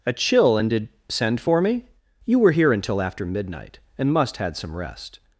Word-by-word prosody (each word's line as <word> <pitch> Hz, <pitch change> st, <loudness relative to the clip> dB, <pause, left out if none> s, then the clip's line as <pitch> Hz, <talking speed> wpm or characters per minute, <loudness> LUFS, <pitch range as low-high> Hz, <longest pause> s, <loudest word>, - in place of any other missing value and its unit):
"A 120 Hz, -, -1 dB
chill 120 Hz, -, +4 dB
and 110 Hz, +1 st, 0 dB
did 110 Hz, -1 st, -2 dB, 0.2 s
send 115 Hz, 0 st, -1 dB
for 165 Hz, +5 st, +2 dB
me?"" 235 Hz, +6 st, -1 dB, 0.4 s
You 250 Hz, +2 st, +3 dB
were 200 Hz, -6 st, +7 dB
here 160 Hz, -3 st, +4 dB
until 100 Hz, -2 st, -2 dB
after 95 Hz, +1 st, -5 dB
midnight, 90 Hz, -3 st, -8 dB, 0.2 s
and 135 Hz, +2 st, 0 dB
must 150 Hz, -6 st, 0 dB
had 90 Hz, -6 st, -6 dB
some 80 Hz, 0 st, -9 dB
rest. 90 Hz, -2 st, -11 dB
115 Hz, 200 wpm, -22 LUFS, 100-160 Hz, 0.4 s, were